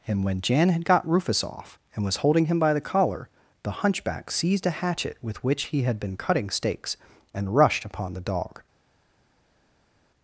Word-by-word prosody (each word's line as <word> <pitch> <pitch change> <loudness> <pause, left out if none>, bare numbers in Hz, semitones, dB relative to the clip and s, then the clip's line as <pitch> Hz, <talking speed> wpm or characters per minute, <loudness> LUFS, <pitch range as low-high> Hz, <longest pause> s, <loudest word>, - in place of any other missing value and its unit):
And 100 -3 -1
when 95 -1 -2
Jan 145 - +4
had 170 -1 0
got 180 -2 +4
Rufus 175 +3 +2
off, - - -12
and 105 - -3
was 95 -1 0
holding 155 +3 +4
him 170 +1 +1
by 155 -2 +4
the 150 - +1
collar, 190 +6 0 0.4
the - - -6
hunchback 200 -2 -1
seized 185 +3 +1
a 175 -3 0
hatchet 175 -2 -3
with 110 -3 -8
which 140 +2 +1
he 145 - -1
had 120 -4 -1
been 100 -2 -6
cutting 100 +1 -1
stakes, 95 - -2 0.4
and 100 +2 -4
rushed 150 -5 +5
upon 100 -2 -7
the 95 - -8
dog. - - -5
145 Hz, 180 wpm, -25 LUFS, 100-170 Hz, 0.4 s, rushed